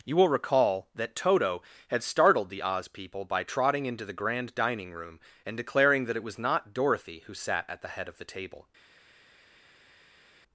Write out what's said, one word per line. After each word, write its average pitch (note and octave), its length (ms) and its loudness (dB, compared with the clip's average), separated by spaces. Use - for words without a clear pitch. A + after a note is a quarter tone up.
You C3+ 100 -4
will F3+ 140 6
recall B2 640 2
that A2+ 200 -6
Toto A#2 460 2
had A#2+ 140 -2
startled D#3 460 4
the F#2+ 120 -10
Oz F#2 260 -2
people G2 380 -10
by F#2 180 0
trotting C#3 420 0
into A2+ 200 -6
the G2 80 -10
Grand A2+ 420 -4
Dining A2+ 380 -2
Room E2 260 -12
and G#2+ 100 -8
declaring C3+ 500 2
that A2+ 100 -4
it A2 80 -4
was A2 160 -10
not A#2+ 340 -2
Dorothy A2+ 540 -2
who G2+ 60 -14
sat F#2 360 -4
at F2 120 -12
the F2+ 80 -12
head F#2+ 180 -8
of F2 100 -16
the - 80 -16
table. F#2 420 -12